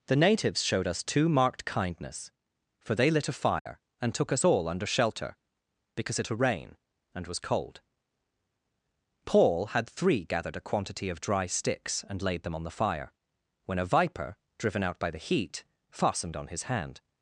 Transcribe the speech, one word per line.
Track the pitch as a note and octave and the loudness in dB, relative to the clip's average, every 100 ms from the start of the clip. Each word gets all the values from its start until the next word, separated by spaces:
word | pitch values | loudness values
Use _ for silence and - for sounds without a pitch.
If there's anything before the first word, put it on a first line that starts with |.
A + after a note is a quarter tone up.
| - | 2
The | |
natives | C3+ E3+ A3 A2 E2+ | 4 6 4 2 0
showed | - G2 F2+ | 0 0 0
us | E2+ | -4
two | - D3 D#3+ | 0 2 4
marked | C#3+ B2+ - | 4 2 0
kindness, | - A#2+ F#2 E2+ C#2 - - _ _ _ _ _ | -6 -2 -2 -4 -12 -12 -16 _ _ _ _ _
for | - | -4
they | G#2+ C#3 | 2 4
lit | D#3 - | 4 0
a | |
fire | - A#2 E2+ - - _ _ | 0 0 0 -4 -16 _ _
and | A#2+ | -4
took | - D3 | -2 -2
us | C3+ | 4
all | F3+ A#2 E2 | 4 4 2
under | F2+ | -2
shelter, | G2+ - A2+ - - - _ _ _ _ _ | -2 2 2 0 -10 -10 _ _ _ _ _
because | - - A#2 | -8 -6 -4
it | |
to | A2 A2 | -4 0
rain | B2+ F#2 A1+ - _ _ _ | 0 0 -8 -20 _ _ _
and | F#2+ E2+ | -10 -8
was | F2 | -8
cold. | - A2 C2+ - _ _ _ _ _ _ _ _ _ _ _ _ _ _ | -2 -2 -2 -14 _ _ _ _ _ _ _ _ _ _ _ _ _ _
Paul | - G#3 C3+ E2+ G#2 | 4 6 6 4 0
had | A#2+ A2+ | -2 -4
three | - F#3 B2+ | 0 2 2
gathered | D#2+ E2+ E2 F2+ | 0 -4 -4 -8
a | |
quantity | - G#2+ G2 G2 G2 | -2 -2 -2 -6 -6
of | E2+ | -4
dry | - G2 F2+ | 0 0 0
sticks | - - - - G#2 - | -2 -2 -4 -4 -6 -6
and | G2+ | -4
laid | F#2+ F2 | -2 -2
them | E2+ | -4
on | D#2+ | -6
the | E2 | -8
fire, | - A2 D#2+ C2+ _ _ _ _ _ - | -2 -2 -2 -8 _ _ _ _ _ -6
when | F2+ | -4
a | |
viper, | F#2 D3 F3 - D2 - _ - | 2 2 2 -4 -10 -10 _ -4
driven | A2 G#2 | -2 0
out | F#2 F2 | -2 -2
by | E2+ | -6
the | D#2+ | -6
heat, | - E3+ F2 - _ _ _ | -2 -2 -2 -10 _ _ _
fastened | - D#3 - E2+ D#2+ | 0 0 0 -6 -8
on | C#2+ | -8
his | E2+ | -10
hand. | - B2 C#2+ C#2 _ _ | -4 -4 -4 -12 _ _